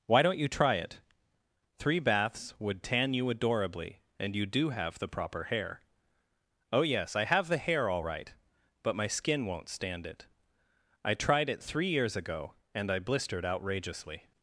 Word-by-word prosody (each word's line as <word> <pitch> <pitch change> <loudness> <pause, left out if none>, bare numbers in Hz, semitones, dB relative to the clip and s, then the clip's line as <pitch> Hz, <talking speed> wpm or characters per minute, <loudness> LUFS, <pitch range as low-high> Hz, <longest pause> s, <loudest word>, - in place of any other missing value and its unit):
"Why 120 +2 +9
don't 180 0 +4
you 145 - +2
try 135 - +4
it? - - -5 0.8
Three 150 +4 +2
baths 105 -7 +1
would 100 -4 -4
tan 130 +1 +3
you 125 0 +1
adorably 115 -6 -1 0.2
and 100 +1 -3
you 105 0 +1
do 135 +11 +2
have 85 - -4
the - - -4
proper - - -5
hair." - - -3 0.9
"Oh, - - +6
yes, - - +1
I 105 0 +3
have 180 - +4
the 170 -2 +3
hair, 165 0 +2
all 90 -2 0
right, 80 -2 -6 0.5
but - - 0
my 105 -1 -1
skin 150 -5 +1
won't 90 -6 -6
stand 85 -3 -5
it. - - -14 0.8
I - - +2
tried 145 0 +4
it - - -2
three 160 +5 -1
years 130 -10 +2
ago 95 -4 -6 0.2
and 100 0 -3
I 95 -1 +1
blistered 95 -5 -1
outrageously." 95 +1 -4
110 Hz, 175 wpm, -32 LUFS, 95-140 Hz, 0.9 s, Why